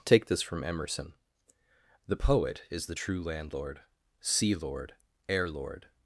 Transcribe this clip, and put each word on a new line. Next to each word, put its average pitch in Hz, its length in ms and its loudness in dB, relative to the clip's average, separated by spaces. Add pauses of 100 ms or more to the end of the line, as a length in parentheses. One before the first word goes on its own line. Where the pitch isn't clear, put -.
Take - 220 8
this - 160 0
from 85 220 -6
Emerson: 80 500 -6 (920)
"The - 80 0
poet 87 560 2
is 85 180 -6
the 82 80 -6
true 92 300 -4
landlord, 73 580 -6 (400)
sea - 340 2
lord, 69 380 -6 (340)
air 92 220 0
lord! 71 380 -10 (180)